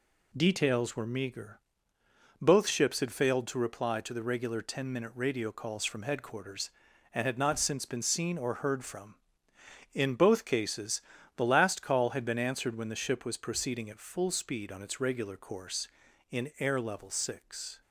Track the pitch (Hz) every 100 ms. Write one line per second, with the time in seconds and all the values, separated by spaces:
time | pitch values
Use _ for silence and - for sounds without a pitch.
0 | _ _ _ 131 175 185 143 123 117 -
1 | 113 127 131 120 104 107 _ _ _ _
2 | _ _ _ _ 139 196 202 - 139 -
3 | 127 - 135 127 120 131 117 - 117 110
4 | - 120 113 123 120 113 - - 131 127
5 | 113 123 131 127 110 - 117 107 - 110
6 | 110 143 - 107 95 98 - _ _ _
7 | _ 120 120 120 143 151 - 139 - 120
8 | - - 170 175 120 113 143 135 - 101
9 | 101 - _ _ _ _ - - - -
10 | 135 120 185 226 - 120 104 - 104 -
11 | - - - - 120 135 185 - - 135
12 | 120 131 117 117 123 131 127 113 113 110
13 | - 127 120 110 - 107 139 120 107 107
14 | - - 185 - - 123 101 95 101 -
15 | 131 127 101 95 - 98 92 - - _
16 | - _ _ 127 135 - 139 135 113 101
17 | 98 - - 104 _ - - - _